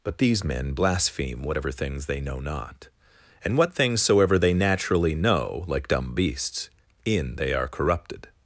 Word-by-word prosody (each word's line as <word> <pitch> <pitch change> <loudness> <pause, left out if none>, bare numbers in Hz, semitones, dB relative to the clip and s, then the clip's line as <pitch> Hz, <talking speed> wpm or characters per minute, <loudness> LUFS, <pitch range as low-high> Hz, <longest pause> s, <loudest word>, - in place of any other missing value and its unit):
But - - -6
these 120 -6 +3
men 70 -3 -4
blaspheme 70 -7 +1
whatever 75 +2 -3
things 70 +1 -6
they 70 -1 -4
know 70 -2 -7
not: 75 +3 -9 0.6
and 115 - -1
what 170 +2 +4
things 125 -8 +3
soever 95 -2 +6
they 90 0 +4
naturally 90 -3 +2
know, 80 - 0
like - - -4
dumb 65 -1 -1
beasts, 65 +1 -2 0.4
in - - -1
they - - -2
are 65 -1 -1
corrupted. 85 0 -3
80 Hz, 165 wpm, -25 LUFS, 70-95 Hz, 0.6 s, soever